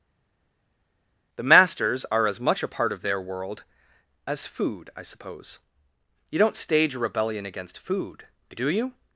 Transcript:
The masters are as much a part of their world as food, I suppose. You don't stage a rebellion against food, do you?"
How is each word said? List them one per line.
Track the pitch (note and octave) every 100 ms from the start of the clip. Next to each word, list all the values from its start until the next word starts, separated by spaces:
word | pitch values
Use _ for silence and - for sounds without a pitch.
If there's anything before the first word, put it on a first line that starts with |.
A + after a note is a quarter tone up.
| _ _ _ _ _ _ _ _ _ _ _ _ _ -
The |
masters | B2 E3 F#3 - A2 B2+ -
are | A2+ G#2+
as | G2
much | B2+ F#3+
a | B2+
part | - A#2
of | G2
their | G2+ G2
world | F#2 F#2 F#2+ A2 - _ _ _ _ _ -
as | D3 -
food, | - F3 G2 E2 -
I |
suppose. | F#2 - G2 E2 - - _ _ _ _ _ _ _
You | D#3
don't | G#3+ -
stage | - D#3 D#3 B2+
a |
rebellion | A2+ A2 A2 G#2+ G2
against | F#2+ F2+ -
food, | - G3 G#2+ - - _ _
do | - C3
you?" | G3 B3+ - _